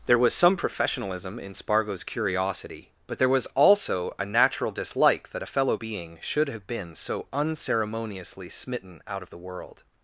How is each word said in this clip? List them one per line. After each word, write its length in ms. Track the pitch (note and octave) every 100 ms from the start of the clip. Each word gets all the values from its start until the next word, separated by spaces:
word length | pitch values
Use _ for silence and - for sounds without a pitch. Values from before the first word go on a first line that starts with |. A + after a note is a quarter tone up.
| -
There 100 | A#2+
was 160 | B2
some 240 | - F3 F#3+
professionalism 800 | B2+ - A#2+ - G2+ F#2 F#2+ A2
in 140 | G2
Spargo's 500 | G2 - G#2+ G#2+ F#2+
curiosity, 880 | - A#2+ G#2 F#2 F#2+ F#2 - D#2 - _
but 140 | - A2+
there 100 | C3
was 160 | C3 -
also 680 | - D#3+ G3+ - F#2+ F2+ -
a 80 |
natural 460 | G2+ A2 C3 - A#2+
dislike 580 | G2+ F#2+ B2+ D3 G2+ -
that 140 | F#2
a 100 | F#2+
fellow 240 | C#3 C3+
being 460 | G#2+ A2+ G#2 E2 E2
should 280 | - D3 D3
have 180 | A2+ -
been 280 | A#2 F2
so 300 | E2 - G#2 -
unceremoniously 1160 | C#3 D#3 D#3 - A#2 G#2+ A2+ A2+ F#2+ F2 - F#2
smitten 500 | - - B2 F#2+ F2 -
out 160 | G2
of 80 | F#2
the 80 | F2
world. 480 | F2+ F2+ D#2+ - _ _